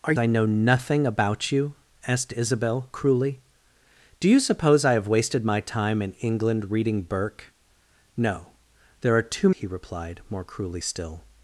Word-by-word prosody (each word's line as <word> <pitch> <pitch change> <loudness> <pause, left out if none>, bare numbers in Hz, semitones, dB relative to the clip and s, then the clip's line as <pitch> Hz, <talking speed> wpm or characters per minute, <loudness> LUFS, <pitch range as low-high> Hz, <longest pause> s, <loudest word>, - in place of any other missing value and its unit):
"Are 160 - +2
I 120 - +2
know 115 -1 +3
nothing 125 +7 +3
about 105 -1 -1
you?" 140 +1 0 0.3
asked 125 -1 -1
Isabel, 120 +1 -2
cruelly. 135 -1 0 0.8
"Do 180 - +3
you 265 +4 +8
suppose 160 - +4
I 130 -4 +5
have 110 -3 0
wasted 110 +3 +1
my 105 -1 +1
time 105 0 -2
in 95 -2 -6
England 110 -3 -1
reading 110 -1 -1
Burke?" 95 +4 -6 0.6
"No, - - -3 0.5
there 120 -2 +3
are 115 - +5
too," 115 - +2
he 185 - -1
replied, 85 -2 -10
more 95 -4 -8
cruelly 90 -3 -8
still. 85 -1 -7
115 Hz, 155 wpm, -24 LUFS, 105-130 Hz, 0.8 s, you